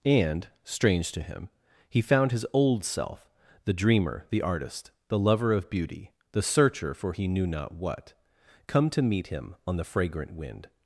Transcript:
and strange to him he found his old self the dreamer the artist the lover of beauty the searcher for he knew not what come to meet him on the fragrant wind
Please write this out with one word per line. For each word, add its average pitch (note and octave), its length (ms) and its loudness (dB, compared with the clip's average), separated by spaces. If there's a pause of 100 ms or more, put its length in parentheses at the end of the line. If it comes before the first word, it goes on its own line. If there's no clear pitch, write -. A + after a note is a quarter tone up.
and F2+ 440 2 (160)
strange F2+ 480 2
to E2+ 100 -6
him - 280 -12 (400)
he A#2+ 120 2
found C3+ 300 4
his A#2 220 -2
old C3 300 2
self - 460 -8 (360)
the G2+ 80 0
dreamer F#2+ 560 2
the A2 120 0
artist E2 500 -6 (180)
the G#2+ 100 0
lover A2 320 4
of G2+ 180 0
beauty F2 440 -6 (180)
the - 100 0
searcher A#2+ 520 2
for F2+ 200 -6
he G2 140 -4
knew F#2 180 0
not D#2 280 -6
what E2+ 400 -8 (520)
come D3+ 240 2
to D3+ 120 0
meet G#2 260 0
him - 280 -10 (120)
on F2+ 100 -2
the E2 60 -2
fragrant E2 500 -4
wind B1+ 360 -12 (160)